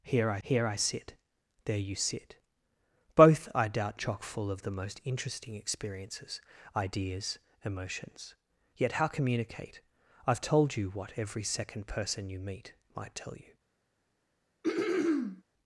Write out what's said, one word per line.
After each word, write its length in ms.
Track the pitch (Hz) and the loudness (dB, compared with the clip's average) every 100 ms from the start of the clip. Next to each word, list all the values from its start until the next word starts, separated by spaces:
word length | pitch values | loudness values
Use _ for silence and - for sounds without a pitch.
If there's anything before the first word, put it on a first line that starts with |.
Here 260 | - 123 113 | 0 0 2
I 100 | 98 | -2
here 240 | - 123 113 | 0 0 0
I 100 | |
sit; 400 | 104 - 117 - - _ _ _ _ | 0 -2 -4 -10 -20 _ _ _ _
there 120 | - 104 | -4 -2
you 180 | 98 | -2
sit; 420 | 95 - 113 - - _ _ _ _ _ _ _ | -4 -4 -4 -12 -20 _ _ _ _ _ _ _
both, 340 | - 160 151 - | 12 12 12 2
I 120 | 131 110 | 0 0
doubt 340 | 113 104 - | 0 -2 -2
chock 260 | - 101 | -4 -4
full 280 | - 113 101 | -6 -4 -4
of 120 | 98 | -4
the 80 | 110 | -6
most 300 | 98 98 - | -6 -6 -8
interesting 520 | 135 127 123 - - | -6 -4 -6 -8 -10
experiences, 880 | 104 - - 107 98 98 - - - - - - | -10 -6 -6 -6 -8 -10 -12 -12 -14 -14 -20 -6
ideas, 640 | 110 95 101 95 92 104 - _ _ | -4 -2 -2 -4 -4 -6 -8 _ _
emotions; 720 | 113 95 92 - - - - - _ _ _ | -8 -6 -8 -10 -12 -16 -18 -20 _ _ _
yet 180 | - 123 | -2 0
how 140 | - 156 | 2 0
communicate? 760 | - 131 120 113 - - - _ _ _ - - | 0 0 0 -2 -8 -14 -18 _ _ _ -6 -2
I've 140 | 120 | 0
told 340 | - 151 147 117 | 4 4 4 0
you 120 | 98 | -4
what 240 | 98 95 - | -6 -8 -6
every 260 | 104 113 | -6 -4
second 440 | 98 - 107 110 101 | -4 -4 -6 -8 -6
person 420 | - 101 - 98 | -4 -4 -6 -6
you 100 | 95 | -8
meet 340 | 98 98 - - _ | -8 -8 -14 -20 _
might 200 | - 107 | -12 -10
tell 200 | - - | -12 -12
you." 180 | - - _ _ _ _ _ _ _ _ _ _ _ 330 320 392 359 320 285 214 190 _ _ | -14 -18 _ _ _ _ _ _ _ _ _ _ _ -2 -2 0 0 2 0 -2 -10 _ _